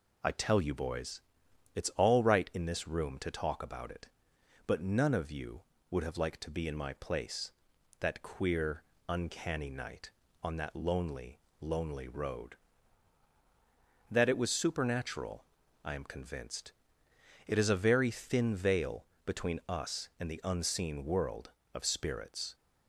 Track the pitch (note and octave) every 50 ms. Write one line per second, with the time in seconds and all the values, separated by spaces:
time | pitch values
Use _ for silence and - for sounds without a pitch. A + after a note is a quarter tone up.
0 | _ _ _ _ - D#2 D2+ - - - A2 G2+ E2 D2 C#2 C2 C#2 B1+ B1 B1
1 | A#1+ - - - _ _ _ _ _ _ _ _ _ _ _ - - - - -
2 | G2 G#2+ A#2+ B2 A2 A2+ G#2+ F#2+ F2 - - F2+ E2+ E2 E2+ - - F2 D#2+ E2
3 | D#2 C#2 C2+ C2+ - - - - - D#2+ D2 - - D2 - B1+ B1 - - -
4 | - - _ _ _ _ _ _ _ _ _ - _ - G#2 D#2+ F2 F#2 G2+ A#2
5 | C#3+ D3+ C3 F#2+ D2+ D2+ D2 C#2 B1+ A#1 A#1 - - _ _ _ _ _ F2+ F2+
6 | D#2+ E2 D#2+ F2 E2 D#2+ - - - - D2+ E2+ E2 D#2 D2 D2+ C#2+ C#2 C2+ _
7 | - - - D2+ A#1+ - - - - - _ _ _ _ _ _ _ _ - _
8 | - E2 - - - - - - G2 F2+ E2+ E2 D#2 D#2 D2+ - _ _ _ _
9 | _ - F2 F2 F2 D#2+ - - - F2+ D#2+ D2+ D2 C#2 C2+ C2 - - A#1 -
10 | - - _ _ _ _ _ _ - E2 D#2+ D#2+ D2+ D#2 - D#2+ D#2 E2+ F2 F2+
11 | F2 D#2+ C#2+ B1+ B1 A#1+ - _ _ _ _ _ D#2 D#2 D#2+ D#2+ E2 D#2 C#2+ C2+
12 | C2 B1+ B1 C#2+ D2 C#2 B1+ A#1+ A1+ - - _ _ _ _ _ _ _ _ _
13 | _ _ _ _ _ _ _ _ _ _ _ _ _ _ _ _ _ _ _ _
14 | _ _ G#2+ A#2 A#2+ A#2+ C3 A#2+ B2 - - - - E3 D#3+ - C3 B2 A#2+ B2
15 | B2 - - - A#1+ G#1+ G#1 - _ _ _ _ _ _ _ _ - D2+ D2 C#2
16 | C2+ - - C#2 B1+ B1 C#2+ C2 A#1 A#1 - - - - _ _ _ _ _ _
17 | _ _ _ _ - - - - - - G2+ G#2 G#2 G#2 G#2 F#2 G2 A2 A#2+ C3
18 | C3 A#2+ A#2 - - - - B2 A#2+ A#2 G#2+ F2+ F2+ G2 F#2+ F2 D2 B1+ A1+ A1
19 | - _ _ _ _ - F#2 - - F2+ E2 - _ - F2+ D#2+ B1+ - - -
20 | - - _ _ F2 D#2+ D#2+ - - F#2 F#2 F2 D#2+ - - - F2+ D#2+ D2 C#2+
21 | C#2 D2+ F2 F#2+ D#2+ B1+ A1 A1+ - - _ _ _ _ _ - - - - -
22 | - D#2 C2+ A1 G#1 - - - - - - _ _ _ _ _ _